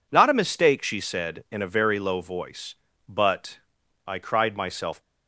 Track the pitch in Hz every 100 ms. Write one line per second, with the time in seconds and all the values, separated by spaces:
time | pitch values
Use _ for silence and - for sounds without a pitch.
0 | _ 151 247 269 180 - 165 135 - 104
1 | - 92 85 82 - 107 95 107 110 101
2 | 98 92 87 90 71 - - - _ _
3 | - 98 101 90 - - _ _ _ _
4 | - 95 - 113 110 101 92 - 87 78
5 | _ _